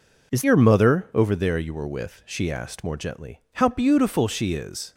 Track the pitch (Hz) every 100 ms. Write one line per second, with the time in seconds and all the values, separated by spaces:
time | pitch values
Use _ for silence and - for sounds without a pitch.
0 | _ _ _ 127 277 214 113 104 110 160
1 | - - 107 95 92 82 80 78 73 69
2 | 60 - - - 87 67 62 - 85 76
3 | 87 - 69 - _ - 247 247 254 294
4 | 254 - 113 - 101 80 50 - -